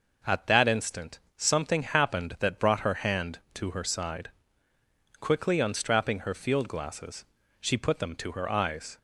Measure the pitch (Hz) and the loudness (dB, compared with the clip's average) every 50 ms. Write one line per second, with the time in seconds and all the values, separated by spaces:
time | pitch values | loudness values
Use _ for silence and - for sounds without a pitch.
0 | _ _ _ _ _ 113 98 - - - 110 120 123 117 113 110 - - - 92 | _ _ _ _ _ 0 0 0 4 6 6 6 8 6 2 0 -2 -6 -8 -8
1 | 82 80 - - _ _ _ - - - 151 156 160 - 170 160 135 - - 156 | -10 -10 -14 -18 _ _ _ -4 0 2 2 2 2 0 -2 -2 -2 2 2 2
2 | 147 - - 90 87 85 - - - 98 92 - - 107 107 - - 104 92 - | 4 4 0 -4 -4 -4 -4 0 0 0 0 4 4 4 4 4 2 0 0 0
3 | - 107 98 95 85 87 82 - _ _ _ - 107 92 - 95 85 - - - | 0 0 0 0 -2 -4 -8 -10 _ _ _ -6 -6 -4 -4 -4 -4 -4 -4 -4
4 | 87 85 82 82 - - _ _ _ _ _ _ _ _ _ _ _ _ _ _ | -4 -4 -6 -6 -10 -14 _ _ _ _ _ _ _ _ _ _ _ _ _ _
5 | _ _ - _ - - 156 - - 190 180 165 123 104 104 - - - 113 110 | _ _ -20 _ 0 0 0 2 2 0 2 2 0 0 -2 -4 0 2 2 2
6 | - - 110 92 - 98 92 - - 123 131 139 123 101 - 82 76 76 - - | 4 2 -4 -2 -4 -6 -6 -4 0 0 0 0 0 -2 -4 -6 -6 -6 -8 -12
7 | - 85 - - - _ _ _ _ _ _ _ - - 127 117 - - 156 - | -14 -14 -14 -16 -18 _ _ _ _ _ _ _ -2 0 0 2 2 0 0 0
8 | - 85 82 - - 90 - 95 92 98 107 104 95 82 78 78 - - - _ | -2 -6 -6 -8 -8 -8 -4 -4 -2 0 2 2 2 0 -2 -6 -10 -14 -16 _